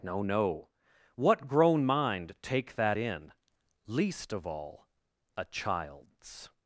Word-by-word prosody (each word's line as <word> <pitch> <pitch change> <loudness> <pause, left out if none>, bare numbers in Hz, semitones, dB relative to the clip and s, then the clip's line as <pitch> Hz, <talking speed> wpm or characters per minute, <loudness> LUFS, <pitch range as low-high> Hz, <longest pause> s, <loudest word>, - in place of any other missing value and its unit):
No, 95 +2 -4
no, 100 +2 0 0.5
what 170 - +4
grown 155 +1 +6
mind 130 - 0
take 130 -1 -2
that 105 -2 +2
in, 100 -10 -5 0.5
least 160 - -2
of 100 -6 -6
all 75 -1 -9 0.5
a - - -4
child's? 75 -4 -7
110 Hz, 115 wpm, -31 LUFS, 90-140 Hz, 0.5 s, grown